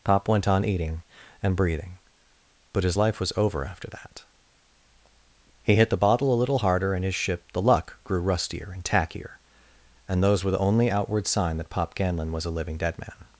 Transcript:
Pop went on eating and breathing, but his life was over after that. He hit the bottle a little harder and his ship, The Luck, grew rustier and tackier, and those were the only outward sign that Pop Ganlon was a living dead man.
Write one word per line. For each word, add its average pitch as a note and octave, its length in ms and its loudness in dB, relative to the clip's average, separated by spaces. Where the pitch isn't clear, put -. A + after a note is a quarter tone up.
Pop G2 240 2
went G#2+ 200 2
on G2 180 2
eating E2 380 -2
and F#2+ 120 2
breathing, F2+ 420 -2
but G2 100 0
his F2+ 140 0
life G#2+ 240 2
was F#2 180 -4
over F2 280 0
after - 240 -12
that. - 340 -18
He G#2 120 4
hit A2 140 6
the - 80 0
bottle A#2+ 360 4
a - 20 4
little B2+ 240 0
harder F#2+ 360 2
and F#2 100 -2
his F#2+ 120 -2
ship, - 380 -6
The F#2+ 80 -2
Luck, G2+ 420 2
grew F#2 160 -2
rustier F2+ 520 -4
and F#2 120 -12
tackier, - 560 -2
and F#2 140 2
those G2 220 4
were F#2+ 80 0
the - 60 0
only G#2+ 320 2
outward G2+ 360 -2
sign E2+ 320 -2
that D#2+ 120 -8
Pop - 260 -4
Ganlon E2+ 340 -2
was D#2+ 160 -6
a E2+ 40 -4
living D#2+ 280 -6
dead E2 200 -4
man. - 280 -16